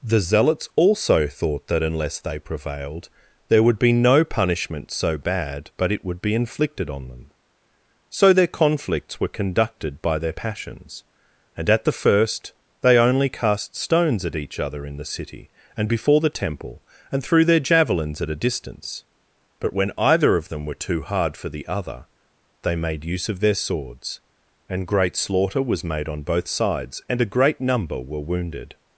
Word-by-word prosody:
The 115 -1 +3
zealots 110 - +2
also 185 - +4
thought 70 0 -4
that 80 -1 0
unless 80 -2 -2
they - - -6
prevailed, 70 +3 -8 0.4
there 110 - +7
would 115 0 +4
be 120 +3 +5
no 125 +5 +6
punishment 90 - -2
so 80 - -1
bad 75 -3 -4
but 90 +2 0
it 105 - -2
would 90 -1 -6
be 105 0 0
inflicted 120 - -2
on 70 -2 -8
them. - - -18 0.8
So 195 -1 +6
their 185 -1 +5
conflicts 155 -3 -1
were - - 0
conducted 100 -6 -2
by 80 -2 0
their 80 +1 -3
passions; 110 +5 -9 0.5
and - - -6
at - - +5
the - - +2
first 110 +2 +1 0.3
they 125 -1 +7
only 130 +3 +4
cast 105 -4 -2
stones 160 - +1
at 85 -1 -4
each 75 -3 -6
other 70 -1 -5
in 70 0 -10
the 75 - -8
city, - - -9 0.3
and 105 0 -1
before 145 +7 +4
the 155 -1 +2
temple, 75 - -7 0.3
and 135 -1 -2
threw 165 -1 +5
their 165 -1 +5
javelins 90 - +2
at 80 - -3
a 75 - -6
distance; 125 0 -4 0.6
but - - -3
when 95 +1 0
either 155 - +5
of 80 - -5
them 75 -2 -7
were 75 - -7
too 85 -4 -3
hard - - -2
for - - -7
the 75 -1 -10
other, 90 -9 -6 0.6
they 85 - -1
made 80 -2 -4
use 90 +4 -3
of 100 -3 -4
their 105 -1 +3
swords; 65 -10 -5 0.5
and 95 -1 -4
great 95 -1 +1
slaughter 95 +5 +1
was 110 -9 -1
made 80 -2 -4
on 75 -1 -6
both 85 +4 -1
sides, 65 - -2
and 125 0 -1
a 115 -2 0
great 135 +3 +3
number 125 - -1
were 75 +4 -7
wounded. 85 +1 -6
95 Hz, 180 wpm, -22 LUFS, 80-120 Hz, 0.8 s, there